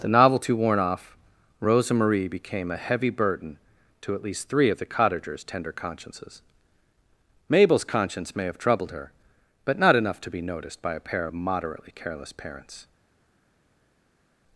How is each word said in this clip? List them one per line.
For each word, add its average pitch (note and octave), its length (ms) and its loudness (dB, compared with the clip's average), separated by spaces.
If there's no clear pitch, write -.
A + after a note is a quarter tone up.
The A2 60 -6
novelty B2+ 440 6
worn A2+ 280 2
off, F#2 360 -2
Rosa A#2 340 2
Marie G#2+ 340 2
became F2+ 440 -6
a F2 60 -6
heavy B2 340 -2
burden E2+ 480 -2
to G2+ 140 -4
at - 80 -8
least G2+ 260 -8
three C3+ 220 4
of F#2 80 2
the F#2 80 -8
Cottagers' F2 580 -2
tender E2 300 -8
consciences. - 680 -14
Mabel's E3 340 6
conscience F#2+ 540 -4
may G2 80 -2
have F2 120 -6
troubled F#2+ 360 0
her, C#2+ 180 -12
but C3+ 120 -2
not F3 200 6
enough G#2+ 240 0
to - 100 -10
be F2 100 -6
noticed E2+ 400 -8
by E2+ 140 -4
a D#2 60 -10
pair F2 260 -4
of D#2+ 80 -8
moderately F2 640 -6
careless D2+ 360 -10
parents. - 560 -16